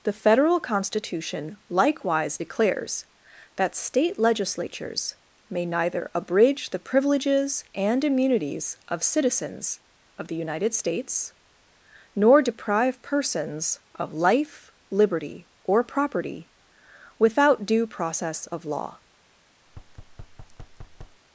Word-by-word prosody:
The 210 - -1
Federal 260 +11 +4
Constitution 200 - -4
likewise 285 - +1
declares - - -1 0.5
that - - -1
state 335 +10 +2
legislatures 220 -5 -1 0.3
may 175 -1 -4
neither 170 0 -2
abridge 210 +11 +3
the 185 - -4
privileges 275 +3 +1
and 220 +8 0
immunities 260 - 0
of 170 -1 -6
citizens 260 -5 +2 0.4
of - - -10
the 165 - -6
United 165 +7 -3
States, 220 +3 0 0.8
nor 240 +9 +7
deprive 240 +1 -1
persons 265 - -1 0.2
of - - -7
life, 185 - 0 0.2
liberty, 180 -5 0 0.2
or 210 +6 +3
property 280 +3 -4 0.7
without 225 0 +4
due 225 +1 +2
process 165 -4 -3
of 170 -1 -10
law. 150 -1 -7
220 Hz, 95 wpm, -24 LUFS, 175-265 Hz, 0.8 s, nor